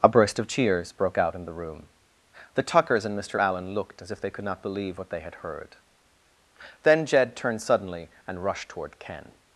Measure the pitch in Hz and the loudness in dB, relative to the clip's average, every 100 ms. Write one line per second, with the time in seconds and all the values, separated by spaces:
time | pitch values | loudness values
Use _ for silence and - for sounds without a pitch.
0 | 110 117 104 - 107 - 117 87 87 - | 8 6 4 0 -4 0 2 0 -4 -2
1 | 95 98 85 90 85 82 82 78 76 _ | -2 2 0 -2 -12 -10 -10 -12 -18 _
2 | _ _ _ - - - - 170 160 117 | _ _ _ -20 -4 -4 4 4 4 0
3 | 104 101 - 104 98 92 92 104 - - | 0 -6 -4 0 0 0 -4 -6 -8 -14
4 | 101 104 98 - 101 92 107 98 98 90 | -12 -8 -8 -6 -8 -6 -6 -6 -6 -8
5 | 92 85 80 - 87 73 - - _ _ | -10 -10 -10 -12 -10 -10 -14 -20 _ _
6 | _ _ _ _ _ _ - - 156 156 | _ _ _ _ _ _ -20 0 4 4
7 | 151 143 123 - 127 110 - 113 95 87 | 6 4 4 0 -4 -2 2 2 2 -10
8 | 82 - - 90 98 95 - 87 73 - | -12 -16 -12 -4 -4 -4 -10 -12 -12 -12
9 | - 80 - _ _ | -16 -16 -16 _ _